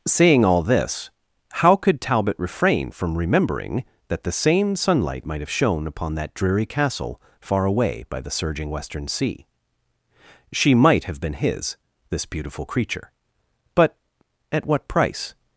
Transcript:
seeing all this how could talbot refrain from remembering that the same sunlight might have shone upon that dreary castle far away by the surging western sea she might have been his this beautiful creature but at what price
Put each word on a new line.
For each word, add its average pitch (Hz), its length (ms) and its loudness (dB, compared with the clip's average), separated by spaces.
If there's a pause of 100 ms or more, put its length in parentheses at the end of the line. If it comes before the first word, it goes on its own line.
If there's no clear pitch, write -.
seeing 160 360 4
all 90 200 4
this 87 480 0 (400)
how 180 240 4
could 175 240 0
talbot 107 380 0
refrain 90 520 0
from 82 280 -2
remembering 85 680 0 (240)
that - 160 -4
the 87 80 -4
same 196 420 0
sunlight 80 540 -2
might 76 140 -6
have 73 100 -10
shone 82 380 0
upon 80 260 -6
that 76 200 -6
dreary 95 320 0
castle 117 540 -4 (200)
far 95 240 0
away 98 440 0
by 65 120 -8
the 71 100 -12
surging 78 400 -6
western 73 380 -8
sea - 360 -4 (1080)
she - 200 4
might 127 320 6
have 76 160 -8
been 76 140 -4
his 76 420 -4 (340)
this - 160 -4
beautiful 73 380 -8
creature - 460 -6 (640)
but 170 220 4 (560)
at 151 140 -2
what 147 200 0
price - 480 -2 (240)